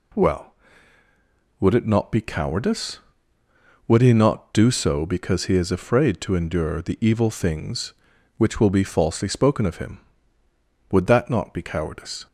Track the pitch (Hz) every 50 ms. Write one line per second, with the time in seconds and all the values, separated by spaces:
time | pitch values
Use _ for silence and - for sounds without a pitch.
0 | _ _ - 220 185 80 71 - - _ _ _ _ _ _ _ _ _ _ _
1 | _ _ _ _ _ _ _ _ _ _ _ _ 98 95 110 120 - 110 107 101
2 | - - - 113 - - - - 73 69 76 98 - 208 226 - - - - -
3 | _ _ _ _ _ _ _ _ _ _ _ _ _ _ _ _ _ - 117 117
4 | 127 127 117 110 110 107 65 - _ _ - 107 107 123 127 - - 87 71 73
5 | 80 90 92 90 - - 123 101 - - 95 92 87 90 92 85 - - 120 127
6 | 160 127 87 - - - 95 87 85 82 85 87 80 78 80 80 85 - - _
7 | 113 113 113 113 117 110 - - - 87 78 156 - 98 117 - - - _ _
8 | _ _ _ _ _ _ _ _ 113 107 - - 117 101 92 98 98 - - 98
9 | 82 80 - - 107 101 - - 131 139 147 - 113 87 - - - - - -
10 | _ _ _ _ _ _ _ _ _ _ _ _ _ _ _ _ _ _ - 95
11 | 90 - 120 120 - - 139 104 - - _ 87 - - - 80 78 78 - -
12 | - - - - - _